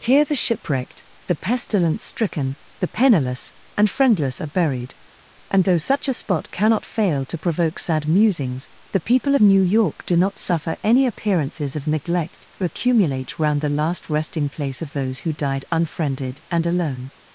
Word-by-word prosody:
Here 275 +5 +5
the 295 - -1
shipwrecked, 150 - -1 0.2
the 180 - +1
pestilence 205 -1 0
stricken, 145 - -1 0.2
the 180 - 0
penniless, 160 - +2 0.2
and 210 +1 +5
friendless 195 - +2
are 155 - -5
buried; 140 -7 -1 0.6
and 190 -2 +3
though 180 -2 +3
such 275 - +1
a 260 - +2
spot 185 -8 -1
cannot 215 +3 +2
fail 175 -12 0
to 170 - -5
provoke 165 0 -1
sad 155 -3 +1
musings, 155 - +2 0.2
the 195 -5 +1
people 260 +3 +2
of 280 - +3
New 195 -2 +6
York 195 -2 +1
do 175 - +1
not 195 +3 +1
suffer 165 -4 0
any 245 +5 +5
appearances 160 - -1
of 150 0 -5
neglect 160 +2 -2
to 185 - 0
accumulate 170 - 0
round 150 -2 +1
the 145 -1 0
last 155 +3 -2
resting 150 -1 -1
place 140 -2 -4
of 150 -3 -7
those 130 -2 -2
who 165 - -2
died 135 -2 -3
unfriended 145 -5 -2
and 170 -1 0
alone. 145 -7 -2
165 Hz, 170 wpm, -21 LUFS, 145-205 Hz, 0.6 s, New